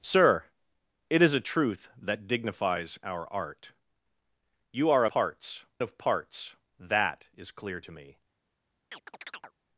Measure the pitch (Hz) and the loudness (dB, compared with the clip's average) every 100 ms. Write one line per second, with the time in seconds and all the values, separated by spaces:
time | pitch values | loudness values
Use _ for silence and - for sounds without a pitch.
0 | - 190 160 87 - _ _ _ _ _ | 2 6 6 6 -2 _ _ _ _ _
1 | _ 165 170 139 - 160 135 98 - 127 | _ 4 6 4 0 0 0 -2 -10 -12
2 | 95 104 98 120 113 - 98 87 82 - | -6 -6 -2 -4 -4 -2 -2 -2 -4 -10
3 | 95 90 82 101 78 76 - _ _ _ | -8 -8 -6 -6 -6 -10 -20 _ _ _
4 | _ _ _ _ _ _ _ 120 156 135 | _ _ _ _ _ _ _ -2 4 4
5 | 110 131 92 - - - _ _ - - | 4 2 -2 -4 -14 -16 _ _ -8 -2
6 | 123 92 - - - - _ _ 90 104 | 0 0 -2 -16 -16 -18 _ _ -2 0
7 | 95 73 - - 90 - 101 90 87 78 | 0 -2 -18 -18 -18 -12 -10 -10 -12 -18
8 | 71 _ _ _ _ _ _ _ _ - | -20 _ _ _ _ _ _ _ _ -20
9 | - - - - 127 _ _ | -18 -20 -18 -18 -18 _ _